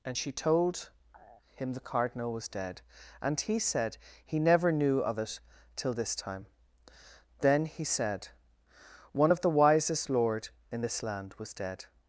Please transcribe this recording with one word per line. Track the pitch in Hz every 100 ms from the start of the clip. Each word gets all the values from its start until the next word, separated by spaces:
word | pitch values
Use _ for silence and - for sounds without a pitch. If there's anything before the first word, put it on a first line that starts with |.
"And | - 123
she | 143
told | - 156 165 175 175 - _ _ - 107 113 _ -
him | 131
the | 123
cardinal | - 123 120 123 120
was | 113 -
dead, | 101 92 92 _ - - -
and | 135 151
he | - 214
said | - 135 113 - - -
he | - 156
never | 160 170 175
knew | 156 143 135
of | - 110
it | 110 - - - _ -
till | 135
this | 117 113 -
time; | - 95 98 _ _ _ - - - - _ _
then | 139 147 160
he | -
said | 156 - 110 98 - - _ _ _ - - - -
one | 131 156
of | 170
the | 180
wisest | 147 147 156 151 156 -
lord | 131 117 110 - _ _
in | 117
this | 117 -
land | 113 101 98
was | - 107
dead. | - 95 92 - _